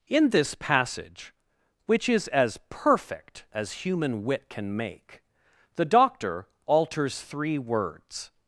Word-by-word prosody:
In 295 +1 +5
this 150 - +2
passage, 125 - -1 0.5
which 225 +3 +2
is 220 -7 +2
as 115 -5 +2
perfect - - 0
as 105 - -6
human 150 - -2
wit 135 +1 -3
can 100 -2 -8
make, 110 -3 -9 0.5
the 170 - +1
Doctor 255 +8 +3 0.2
alters 155 -3 +1
three 150 0 -4
words. 115 -4 -5
145 Hz, 120 wpm, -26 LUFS, 115-185 Hz, 0.5 s, In